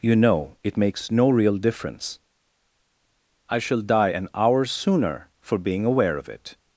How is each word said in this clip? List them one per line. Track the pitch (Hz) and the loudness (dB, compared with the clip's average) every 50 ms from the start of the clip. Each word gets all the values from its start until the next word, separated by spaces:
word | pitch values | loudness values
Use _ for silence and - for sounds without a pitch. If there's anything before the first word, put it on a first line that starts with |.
You | - 113 117 | 2 4 4
know | 110 113 117 95 78 73 71 - _ - | 6 6 4 4 2 -2 -8 -16 _ -8
it | 104 - | -6 -2
makes | 110 104 101 - - - - | 0 0 0 -2 -6 -8 -2
no | 113 117 123 135 | 0 2 2 4
real | 131 113 107 104 101 | 4 2 2 2 0
difference. | 98 101 113 113 - - 76 - - - - - _ _ _ _ _ _ _ _ _ _ _ _ _ _ _ _ _ _ _ _ _ _ _ _ _ _ - | 0 -2 -4 -4 -4 -10 -12 -12 -12 -14 -14 -14 _ _ _ _ _ _ _ _ _ _ _ _ _ _ _ _ _ _ _ _ _ _ _ _ _ _ -4
I | 120 | -4
shall | 120 - - 131 117 | -4 -2 -2 -2 -2
die | 107 110 113 107 104 | 0 0 2 2 2
an | 95 82 90 95 87 - | 2 0 -2 -6 -6 -4
hour | - 107 117 127 131 135 | 0 2 2 2 2 0
sooner | 123 - - - 202 190 170 113 82 71 60 - _ _ _ | -2 -6 -4 -2 0 0 2 0 -2 -4 -6 -12 _ _ _
for | _ - 113 | _ -4 -4
being | 98 90 98 92 98 107 | -2 -2 -2 -2 0 0
aware | 117 131 131 107 87 78 | 0 2 2 2 0 -2
of | 71 - - | -4 -8 -12
it." | 50 - _ - - _ _ _ _ | -18 -16 _ -20 -20 _ _ _ _